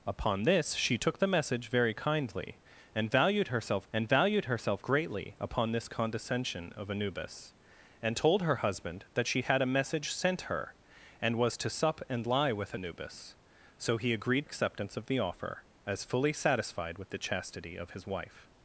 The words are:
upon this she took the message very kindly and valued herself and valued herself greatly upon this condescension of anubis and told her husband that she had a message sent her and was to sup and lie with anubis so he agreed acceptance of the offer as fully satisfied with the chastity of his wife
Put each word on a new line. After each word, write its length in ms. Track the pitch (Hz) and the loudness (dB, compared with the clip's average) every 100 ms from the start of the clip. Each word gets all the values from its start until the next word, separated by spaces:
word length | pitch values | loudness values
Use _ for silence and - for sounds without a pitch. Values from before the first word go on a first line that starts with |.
upon 380 | - 101 110 98 | -6 -2 0 2
this 300 | 120 185 147 | 4 2 2
she 240 | - - 117 | -2 0 2
took 220 | - - | 2 2
the 80 | 196 | 2
message 420 | 180 - 120 120 | 2 2 -2 2
very 240 | 123 120 | 4 4
kindly 640 | 107 151 151 123 92 - - - - - | 2 0 0 -2 -4 -8 -12 -20 -20 -6
and 160 | 110 110 | -2 4
valued 380 | 131 165 208 190 | 6 6 4 0
herself 400 | 120 - 101 - | -2 0 -2 0
and 160 | 113 110 | -2 4
valued 380 | 135 190 208 131 | 4 6 2 0
herself 400 | 120 - 101 | -2 0 -2
greatly 540 | - 139 165 98 - - | 2 2 2 -4 -6 -6
upon 320 | 101 - 113 | -4 0 0
this 160 | 117 - | 0 -4
condescension 840 | - 113 110 - 123 123 90 87 | -2 -2 -2 -4 -2 -2 -6 -10
of 160 | - 101 | -8 -4
anubis 640 | 101 104 82 - - - - - - - - | -2 -2 -4 -8 -12 -18 -20 -20 -20 -20 -4
and 140 | 113 113 | -2 2
told 280 | 151 196 | 4 4
her 140 | 170 127 | 2 2
husband 480 | 107 92 90 87 - - | 2 0 -6 -8 -4 -2
that 120 | 117 | 0
she 140 | 131 | 0
had 200 | - 135 | 2 2
a 120 | 127 | 4
message 380 | 135 135 160 143 | 2 0 -4 -4
sent 300 | - 185 185 | 0 0 0
her 340 | - 82 53 - _ - - - | -4 -4 -4 -14 _ -20 -20 -4
and 160 | 113 117 | 0 2
was 220 | 120 - | 2 2
to 120 | - | -4
sup 320 | - 160 - - | 2 0 0 -6
and 200 | 120 117 | -4 0
lie 240 | 127 147 | 2 2
with 240 | 104 98 104 | 0 -4 -4
anubis 600 | 90 82 76 - - - _ - - - | -6 -8 -12 -12 -18 -20 _ -20 -20 -6
so 220 | - 113 | 0 0
he 160 | 120 | 2
agreed 320 | 113 120 131 | 0 2 0
acceptance 540 | 143 - 104 - 101 - | 0 -2 -2 0 -6 -6
of 100 | - | -2
the 100 | 131 | 0
offer 480 | 92 - - - - - - | 0 -4 -8 -8 -16 -10 -6
as 180 | 98 | -4
fully 280 | - 127 147 | 0 0 2
satisfied 680 | 151 156 123 - - 82 85 | 2 2 2 0 -6 -6 -8
with 100 | 92 | -8
the 100 | 92 | -8
chastity 560 | - 95 - 92 87 | -4 -4 -4 -10 -10
of 160 | 87 87 | -10 -10
his 140 | 98 | -10
wife 460 | 101 95 82 - - - | -6 -6 -6 -16 -20 -20